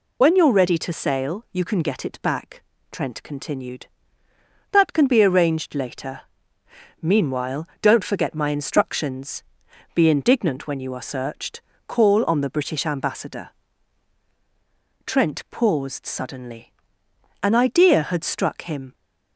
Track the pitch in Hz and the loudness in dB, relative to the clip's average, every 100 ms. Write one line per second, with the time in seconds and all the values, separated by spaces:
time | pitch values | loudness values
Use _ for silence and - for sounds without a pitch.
0 | _ _ 294 370 311 202 180 165 - 165 | _ _ 4 6 6 4 4 0 -2 -4
1 | 165 135 135 202 _ 180 175 196 147 135 | -2 -2 -4 -6 _ -6 -2 -2 -2 -4
2 | 139 - 170 135 - - _ _ _ - | -8 -4 -4 -4 -8 -20 _ _ _ -8
3 | 139 - - 139 - 135 127 127 - _ | -8 -8 -12 -10 -8 -8 -8 -12 -16 _
4 | _ _ _ _ _ _ _ 403 381 - | _ _ _ _ _ _ _ 2 2 0
5 | 269 233 202 180 170 160 - 143 127 - | 2 4 4 4 2 -2 -4 -6 -8 -8
6 | 135 135 _ _ _ _ _ - - _ | -10 -12 _ _ _ _ _ -20 -20 _
7 | 160 214 151 127 127 139 170 _ 208 220 | 0 2 2 -2 -4 -6 -8 _ 4 4
8 | - 165 147 151 147 147 - 208 - - | 2 -2 -2 -2 -2 -2 0 0 0 -4
9 | 147 131 139 - _ _ _ - _ - | -4 -6 -10 -14 _ _ _ -20 _ 2
10 | 160 147 135 262 170 135 - 139 131 127 | 4 4 4 2 2 -4 -6 -6 -6 -8
11 | - 131 135 - - - _ _ - - | -6 -4 -4 -6 -12 -14 _ _ -6 2
12 | 208 208 - 156 139 151 - 156 165 143 | 4 4 2 0 0 -4 -4 -4 -4 -2
13 | 135 - - 123 92 _ _ _ _ _ | -4 -6 -12 -12 -14 _ _ _ _ _
14 | _ _ _ _ _ _ _ _ _ _ | _ _ _ _ _ _ _ _ _ _
15 | - 277 170 - - - 226 151 135 - | -4 0 0 -2 -14 -2 0 0 -4 -10
16 | - - 131 131 123 113 110 _ _ _ | -12 -8 -8 -10 -12 -14 -18 _ _ _
17 | _ _ _ _ 202 233 254 - 359 170 | _ _ _ _ 0 2 2 6 6 6
18 | 143 175 - - 165 - - 147 135 _ | 2 -4 -4 -2 -4 -4 -8 -8 -8 _
19 | _ _ _ | _ _ _